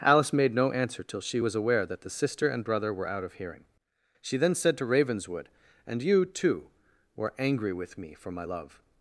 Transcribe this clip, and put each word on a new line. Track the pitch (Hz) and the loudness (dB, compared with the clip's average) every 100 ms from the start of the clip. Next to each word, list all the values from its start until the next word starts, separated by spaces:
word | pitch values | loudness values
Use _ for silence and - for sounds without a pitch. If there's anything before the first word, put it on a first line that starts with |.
Alice | - 147 143 | 8 6 6
made | 143 135 | 2 2
no | 113 131 | 4 2
answer | 127 123 - | 2 -4 -4
till | - 101 | -8 -8
she | - 120 | -4 -2
was | 117 | 0
aware | 107 110 117 | 0 2 0
that | 90 92 | 0 -6
the | - | -10
sister | - 143 - 147 | -2 -2 0 0
and | 123 | 0
brother | 110 107 107 | -2 -2 -2
were | 95 92 | -4 -4
out | 98 | -6
of | 92 | -8
hearing. | - 90 80 _ _ _ _ _ _ | -8 -12 -12 _ _ _ _ _ _
She | - 131 | -6 2
then | 156 | 2
said | 165 170 151 | 4 0 0
to | |
Ravenswood: | 123 131 135 107 90 85 - _ _ _ | 2 4 4 0 -4 -10 -10 _ _ _
"And | - 117 | -6 -4
you, | 151 196 | 4 4
too, | 185 - 175 87 - _ _ _ _ - | 2 0 0 0 -6 _ _ _ _ -8
were | 107 - | -6 -2
angry | 135 135 104 | -2 0 -2
with | 90 90 - | -4 -8 -12
me | 82 | -14
for | 76 98 | -12 -10
my | 90 | -8
love? | 85 87 73 - _ _ | -8 -8 -10 -20 _ _